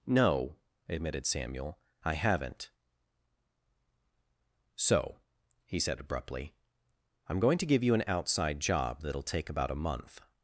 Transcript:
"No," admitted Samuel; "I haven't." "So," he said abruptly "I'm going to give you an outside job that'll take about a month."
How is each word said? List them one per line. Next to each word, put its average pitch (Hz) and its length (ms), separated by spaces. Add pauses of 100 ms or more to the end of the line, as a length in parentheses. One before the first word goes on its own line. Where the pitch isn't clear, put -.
"No," 87 500 (340)
admitted 78 360
Samuel; 65 520 (260)
"I 80 100
haven't." 78 580 (2000)
"So," - 420 (480)
he 90 140
said 80 200
abruptly 65 560 (720)
"I'm 90 120
going 135 180
to 180 80
give 135 180
you 120 100
an 110 140
outside 82 520
job 67 420
that'll 71 200
take - 280
about 69 220
a 69 40
month." 73 460 (220)